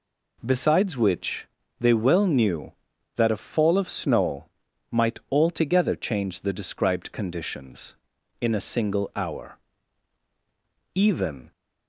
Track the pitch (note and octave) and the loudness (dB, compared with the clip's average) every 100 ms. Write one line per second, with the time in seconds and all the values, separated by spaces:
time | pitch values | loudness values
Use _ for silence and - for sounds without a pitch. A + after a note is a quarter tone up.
0 | _ _ _ _ A#2 B2+ E3 D#3+ G3+ C3+ | _ _ _ _ -2 0 4 2 0 2
1 | G#2+ F2 - - - _ _ _ A#2+ A2+ | 2 2 -4 -8 -14 _ _ _ 2 4
2 | A#2 F3+ G3+ C3+ G#2+ E2 C#2 _ _ _ | 4 4 4 4 2 0 -6 _ _ _
3 | _ - A2+ G#2+ - - D#3 F#3 F#3 - | _ 0 0 0 -2 2 2 2 -2 -4
4 | - A#2 F2 C#2+ - _ _ _ _ A#2 | 0 2 2 -4 -14 _ _ _ _ 0
5 | A2+ - _ C#3+ E3 - D3 F3+ C#3 E2+ | 0 -2 _ 0 0 0 0 2 0 -4
6 | - G#2 G2 - G2+ F#2 G2 - G2 F#2 | -2 -2 -2 -4 -6 -4 -8 -2 0 0
7 | - - F#2+ E2+ - - C2+ B1+ - - | -6 -6 -6 -4 -8 -10 -12 -16 -18 -18
8 | _ _ _ _ A#2 G#2+ - - G#2 G2+ | _ _ _ _ -2 -2 -2 -2 0 -2
9 | G2+ G#2 F2+ C#2+ A#1+ - _ _ _ _ | -4 -4 -6 -6 -12 -20 _ _ _ _
10 | _ _ _ _ _ _ _ _ _ F#3 | _ _ _ _ _ _ _ _ _ 0
11 | G#3 C3+ F2 C#2 A#1+ _ _ _ | 2 2 -2 -4 -16 _ _ _